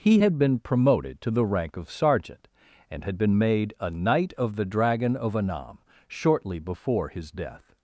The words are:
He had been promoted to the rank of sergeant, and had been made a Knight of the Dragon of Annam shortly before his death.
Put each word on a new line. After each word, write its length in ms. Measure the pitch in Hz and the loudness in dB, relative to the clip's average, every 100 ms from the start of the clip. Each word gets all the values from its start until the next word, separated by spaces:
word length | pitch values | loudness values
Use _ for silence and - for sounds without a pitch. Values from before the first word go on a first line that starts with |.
He 180 | 214 220 | 6 6
had 180 | 208 151 | 6 4
been 220 | 143 123 | 2 2
promoted 600 | - 123 131 117 67 65 | 0 2 4 4 0 -6
to 100 | 123 | -2
the 140 | 113 | 0
rank 320 | 110 98 82 - | 0 0 -4 -8
of 140 | 82 | -12
sergeant, 580 | - 151 143 - - _ _ _ _ _ | 0 2 2 -2 -20 _ _ _ _ _
and 140 | 76 | -8
had 140 | 78 92 | -6 0
been 200 | 107 101 | 2 2
made 360 | 110 110 104 - | 2 0 -2 -6
a 80 | 92 | -8
Knight 420 | 85 95 143 185 - | -2 0 0 -2 -4
of 180 | 117 104 | -4 -2
the 80 | |
Dragon 500 | 98 107 117 117 120 | -4 0 0 0 -2
of 220 | 127 113 107 | -2 -2 -2
Annam 440 | 98 80 60 - _ _ _ | -2 -4 -10 -20 _ _ _
shortly 500 | - 160 156 98 85 | -2 0 0 -2 -8
before 520 | 82 90 - 110 78 | -8 -8 -4 -4 -4
his 220 | 92 78 | -10 -12
death. 420 | 82 71 58 _ _ | -12 -12 -14 _ _